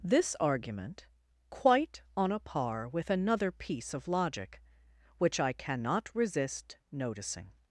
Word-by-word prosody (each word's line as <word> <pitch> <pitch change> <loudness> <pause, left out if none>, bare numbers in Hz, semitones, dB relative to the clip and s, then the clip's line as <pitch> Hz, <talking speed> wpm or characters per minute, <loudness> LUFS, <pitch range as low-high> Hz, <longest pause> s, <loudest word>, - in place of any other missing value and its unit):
This 275 - +4
argument 115 -10 -1 0.5
quite 265 +5 +5 0.2
on 195 0 +3
a 210 - -1
par 115 - -3
with 170 +9 -3
another 195 +1 +3
piece 155 -8 -6
of 140 0 -6
logic 170 - -1 0.6
which 170 -2 +3
I 130 -1 +3
cannot 135 - -2
resist 160 - -1
noticing. 105 -9 -5
155 Hz, 125 wpm, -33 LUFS, 120-195 Hz, 0.6 s, quite